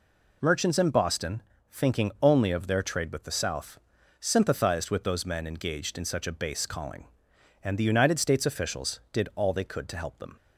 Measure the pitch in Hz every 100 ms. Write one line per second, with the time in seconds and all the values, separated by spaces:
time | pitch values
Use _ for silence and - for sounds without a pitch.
0 | _ _ _ _ 151 175 185 156 175 135
1 | 87 - 85 113 - _ _ - 139 117
2 | 104 - 143 147 101 87 90 95 92 90
3 | 82 73 - - 101 76 - - _ _
4 | _ _ - 233 208 139 104 85 - 101
5 | 101 90 92 82 80 82 90 76 80 -
6 | 87 87 - 80 82 69 - - 71 50
7 | - _ _ _ _ _ 98 98 110 113
8 | 143 165 - 135 143 - 85 69 65 -
9 | _ - 101 - 101 92 95 - 69 87
10 | 76 _ 50 - _